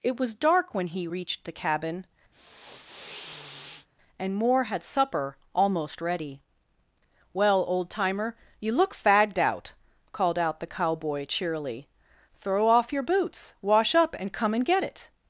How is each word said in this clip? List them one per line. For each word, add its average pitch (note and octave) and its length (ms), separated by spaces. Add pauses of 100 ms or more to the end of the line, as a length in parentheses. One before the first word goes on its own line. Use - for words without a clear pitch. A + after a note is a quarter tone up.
It B3 160
was B3 140
dark F4 400
when F3+ 140
he E3+ 200
reached F3 380
the E3+ 80
cabin, D#3+ 560 (2000)
and F#3+ 160
Moore B3 300
had G3+ 180
supper D#3 540 (180)
almost F3+ 460
ready. D#3+ 420 (920)
"Well, G3 320
old F3+ 240
timer, G#3 460 (240)
you G#3+ 140
look E4+ 200
fagged G#3 460
out," A#2 360 (360)
called F3 260
out E3 220
the F3 80
cowboy, D#3+ 600
cheerily. D3 600 (480)
"Throw G3+ 320
off A#3 240
your C#4 120
boots, - 580
wash G#3+ 340
up, E4 240
and G3 140
come G#3+ 200
and A#3+ 120
get F4+ 180
it!" - 280 (180)